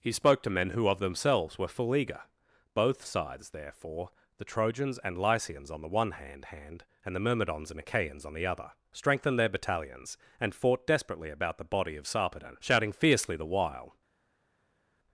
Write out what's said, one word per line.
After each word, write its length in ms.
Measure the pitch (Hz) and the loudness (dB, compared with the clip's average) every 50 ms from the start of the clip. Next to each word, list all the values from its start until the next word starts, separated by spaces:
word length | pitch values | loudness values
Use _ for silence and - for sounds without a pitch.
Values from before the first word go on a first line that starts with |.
He 100 | - 120 | -2 -2
spoke 300 | 110 - - 147 139 - - | -4 4 6 6 6 6 4
to 60 | 113 | 0
men 220 | 95 90 90 92 | 2 2 2 2
who 160 | 87 117 113 | 2 4 4
of 100 | 98 98 | 4 4
themselves 640 | 90 101 92 87 - - 143 135 104 82 80 - - | 4 0 -2 -2 0 2 4 4 4 2 -2 -4 -4
were 80 | 95 | -4
full 280 | 85 - - 123 117 131 | -4 -2 -4 -2 0 2
eager; 280 | 147 131 - - - - _ _ _ _ _ _ _ _ _ _ | 0 0 -2 -6 -12 -14 _ _ _ _ _ _ _ _ _ _
both 320 | 107 110 127 131 - - | 2 2 2 2 -2 -8
sides, 460 | - - 90 78 67 65 69 - - | -4 -2 -2 -2 -2 -8 -12 -14 -14
therefore, 580 | - 78 73 71 - - - 80 78 82 87 90 _ _ _ _ _ | -12 -12 -12 -12 -14 -12 -12 -8 -6 -6 -8 -8 _ _ _ _ _
the 80 | _ 104 | _ -14
Trojans 520 | - - 113 110 113 113 123 139 135 123 | -6 0 2 2 2 2 0 -4 -4 -4
and 180 | 117 - 98 90 | -4 -6 -6 -2
Lycians 540 | 87 95 107 113 113 - - 80 71 71 73 | 0 2 4 4 2 0 -6 -10 -10 -8 -8
on 120 | 78 78 | -8 -8
the 60 | 78 | -6
one 260 | 82 92 110 113 104 82 | 0 2 2 2 2 -2
hand 320 | 76 71 69 71 69 - | -8 -12 -14 -14 -14 -14
hand, 400 | - - 78 73 76 82 87 - _ _ _ _ | -14 -14 -14 -14 -14 -16 -16 -16 _ _ _ _
and 100 | 92 90 | -4 -4
the 40 | 92 | 0
Myrmidons 500 | 101 117 123 113 104 82 78 76 78 80 | 0 2 2 2 0 0 -2 -4 -6 -10
and 100 | 80 78 | -10 -12
Achaeans 460 | - - - 113 90 76 69 73 71 | -10 -2 0 0 0 0 -6 -10 -12
on 80 | 73 78 | -10 -6
the 140 | 80 87 | -2 -2
other, 240 | 90 87 - - - - _ _ _ | -2 -2 -4 -6 -16 -16 _ _ _
strengthened 460 | _ - - 143 139 143 - 147 131 | _ -2 0 0 0 2 0 0 2
their 100 | 120 113 | 4 2
battalions, 680 | 107 98 95 - - 92 82 78 67 62 64 64 - - _ - - _ - | 2 2 -2 -2 0 0 0 -2 -6 -12 -14 -14 -14 -16 _ -20 -20 _ -4
and 160 | 117 104 - | -4 -4 -2
fought 320 | - - 127 127 127 - | 2 4 4 4 4 4
desperately 420 | - 156 147 - - 95 82 80 78 | 2 2 2 2 -4 -8 -8 -8 -10
about 300 | 73 76 90 85 82 - | -4 -2 -2 -2 -2 -6
the 120 | 82 - | -6 -2
body 260 | - 98 90 85 78 | 0 0 0 0 -4
of 100 | 76 73 | -8 -8
Sarpedon, 500 | - - 113 98 90 - 78 - - 65 - | -4 0 0 0 0 -2 -6 -14 -14 -16 -10
shouting 340 | - - 131 117 110 104 98 | 2 4 4 4 4 2 0
fiercely 420 | - - 160 135 - - - 87 | 4 6 6 6 6 4 0 -2
the 100 | 78 78 | -4 -2
while. 500 | 78 90 98 90 80 67 62 62 - _ _ _ _ _ _ _ _ _ _ _ _ _ _ _ _ _ _ _ _ _ _ _ _ | 0 2 2 2 0 -2 -8 -14 -16 _ _ _ _ _ _ _ _ _ _ _ _ _ _ _ _ _ _ _ _ _ _ _ _